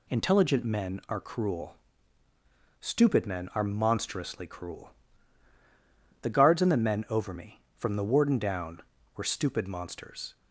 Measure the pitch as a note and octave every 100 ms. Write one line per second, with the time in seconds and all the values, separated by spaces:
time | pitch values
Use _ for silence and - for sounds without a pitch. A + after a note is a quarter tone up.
0 | _ A#2+ - G3+ F#3 C3 A#2 G#2+ F#2+ F#2+
1 | - G#2 - - G#2 E2+ D2 - _ _
2 | _ _ _ _ _ _ _ _ - -
3 | A#3 A#2+ G#2 F2+ F#2 G#2+ G#2 G#2 A2 A2+
4 | - F#2+ F2 - F2 - F2 D#2+ - _
5 | _ _ _ _ _ _ _ _ _ _
6 | _ _ A#2+ B2 C#3+ E3+ F#3 C#3 A2 G#2+
7 | - A2 G2+ F2 G2+ - _ _ A2+ G#2
8 | G2+ C#3 C#3+ C3 G#2 F#2 E2 E2 - _
9 | _ - - - C#3+ A#2 F#2+ F#2 F2 -
10 | - - - _ _